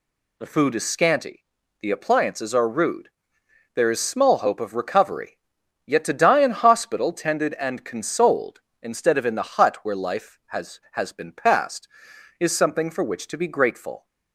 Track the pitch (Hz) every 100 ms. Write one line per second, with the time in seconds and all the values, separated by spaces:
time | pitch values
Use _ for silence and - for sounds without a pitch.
0 | _ _ _ _ 110 160 135 113 - -
1 | 165 151 - - _ _ _ _ 104 98
2 | - 247 120 - 110 123 117 123 160 -
3 | - _ _ _ _ _ _ - 117 113
4 | - 254 269 151 104 101 107 110 - 196
5 | 185 78 - _ _ _ _ _ - 151
6 | 156 139 170 285 269 202 233 226 - 202
7 | 175 175 160 156 151 - 135 123 - 117
8 | 101 - 233 92 50 _ _ _ 117 117
9 | 170 143 120 110 92 - 143 - 107 98
10 | 92 104 - _ _ 101 87 - _ -
11 | 101 - 170 - 226 123 - - _ -
12 | - - - _ 170 - 165 160 165 165
13 | 131 90 - 151 175 143 123 - - -
14 | _ _ _